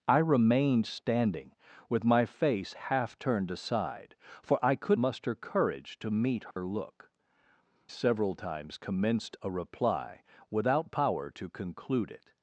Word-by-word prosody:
I - - +8
remained 130 -4 +5
standing, 110 - -1 0.3
with 115 - 0
my 120 0 +6
face 115 - -1
half 130 -4 -2
turned 100 -8 0
aside, 90 - -4 0.3
for - - +3
I 135 - +5
could 205 +8 +2
muster 130 -1 0
courage - - -2
to 110 - -5
meet 115 +2 +1
her 90 -1 -7
look. 100 +4 -7 0.8
several 110 -6 +1
times 75 -1 -8
commenced 105 +3 -1
a 95 - -4
reply 90 -2 -2 0.3
without 130 - +1
power 145 -3 0
to - - -10
conclude 100 +5 -4
it. - - -18
115 Hz, 135 wpm, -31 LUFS, 95-130 Hz, 0.8 s, I